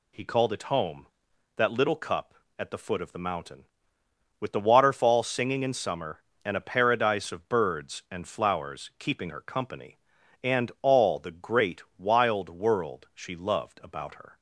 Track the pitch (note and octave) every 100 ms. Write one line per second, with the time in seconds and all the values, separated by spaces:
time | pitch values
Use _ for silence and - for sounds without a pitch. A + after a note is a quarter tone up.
0 | _ - G2 A#2+ A#2 G2+ - C#3 F2+ C#2+
1 | - _ _ _ _ - A2 A#2 C3 D#3
2 | - E2+ - _ _ - G2 G2 - G2+
3 | F2+ F2 F2 F2 E2 C2+ _ _ _ _
4 | _ _ _ _ G#2 G#2+ G#2 B2 C3+ C3
5 | A#2+ A#2+ A2+ - B2+ C3+ C3 B2 G2+ E2+
6 | D#2+ - _ _ G#2 G2 - B2+ B2 A#2
7 | A2 G#2 - F2 _ A#2+ G2+ D#2 C#2+ -
8 | _ F2+ F2 - G#2+ F2 C#2+ C#2 - _
9 | - C#3 F2 D2 - C3 B2+ C#2+ B1 _
10 | _ _ _ _ B2+ C3 A#2+ - C3+ C3+
11 | G2+ D2+ E2+ E2+ - A#2 G2+ E2 - _
12 | F#2 A#2 A#2+ G#2 E2 E2+ A2 G2+ D#2 C2
13 | _ - - F2 F#2+ F#2 A#1+ - E2 D2+
14 | D2 - - -